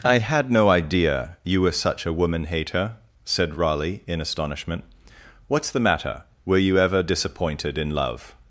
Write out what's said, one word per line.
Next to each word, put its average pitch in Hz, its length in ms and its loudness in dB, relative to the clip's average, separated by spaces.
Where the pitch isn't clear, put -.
"I 123 140 4
had 131 320 0
no 110 200 6
idea 80 720 2
you 92 180 0
were 90 100 4
such - 340 -4
a 85 80 -2
woman 82 320 0
hater," 85 480 -4
said 85 300 -2
Raleigh, 78 540 -2
in 85 120 -4
astonishment. 76 640 -6
"What's 147 220 -2
the 135 100 -4
matter? 85 440 0
Were 95 120 4
you 95 220 4
ever 92 240 2
disappointed 78 720 -4
in 76 140 -4
love?" 65 420 -6